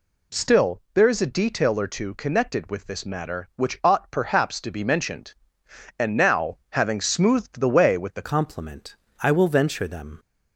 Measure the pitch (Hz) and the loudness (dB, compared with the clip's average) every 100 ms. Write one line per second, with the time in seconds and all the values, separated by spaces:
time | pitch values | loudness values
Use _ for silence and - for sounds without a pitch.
0 | _ _ _ - - 226 98 90 _ 175 | _ _ _ -8 4 4 4 -2 _ 4
1 | 220 226 165 170 220 - 131 107 101 - | 4 4 -2 0 -2 0 0 0 -4 -4
2 | 101 - 143 185 247 110 82 98 - 95 | -8 -6 -2 -2 -2 -6 -6 -10 -8 -10
3 | 101 90 82 90 90 - 127 - 175 190 | -8 -8 -6 -8 -10 -4 -4 0 2 2
4 | - - 120 190 113 - 117 104 104 165 | 0 -6 0 0 0 -4 -8 -6 -2 -2
5 | - 80 - _ _ _ _ - - - | -2 -10 -14 _ _ _ _ -20 -20 -4
6 | 113 110 185 98 82 - _ - 107 107 | -2 2 2 2 -2 -8 _ -2 0 0
7 | - - 196 254 - - 127 139 151 92 | -4 2 2 2 -2 -4 2 4 4 2
8 | 95 - - 147 151 - 78 71 - - | -4 -10 -4 -2 -2 -8 -12 -12 -18 -20
9 | _ _ 135 156 185 147 151 - 87 85 | _ _ 0 4 4 4 2 -2 -6 -6
10 | 73 78 _ _ _ | -12 -16 _ _ _